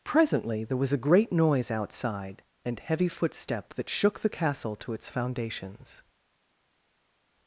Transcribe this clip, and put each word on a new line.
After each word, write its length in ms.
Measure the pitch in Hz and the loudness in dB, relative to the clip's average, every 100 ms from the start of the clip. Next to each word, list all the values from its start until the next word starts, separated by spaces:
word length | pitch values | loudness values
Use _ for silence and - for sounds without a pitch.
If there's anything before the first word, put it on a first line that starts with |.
Presently 600 | - 294 320 127 117 110 | 2 4 4 4 0 -4
there 140 | 110 127 | -2 0
was 160 | 131 | 2
a 40 | 131 | 0
great 340 | 131 180 226 | 6 6 6
noise 400 | 170 160 139 120 | 4 4 4 2
outside 720 | 110 104 - 120 104 98 95 _ _ | -2 -2 -4 -4 -4 -8 -10 _ _
and 140 | 123 117 | -6 -6
heavy 280 | - 156 180 | -4 0 0
footstep 680 | - 165 - - 113 - | 0 -4 -4 -6 -6 -4
that 140 | - - | -8 -4
shook 300 | - 208 - | 2 0 2
the 100 | 214 | -4
castle 460 | - 156 139 110 104 | 0 -2 0 -4 -6
to 160 | - | -6
its 160 | 110 - | -8 -4
foundations. 960 | 135 123 123 113 - 98 101 - - _ _ _ _ _ _ _ _ _ _ _ _ _ _ | -2 -2 -2 -4 -6 -10 -12 -16 -18 _ _ _ _ _ _ _ _ _ _ _ _ _ _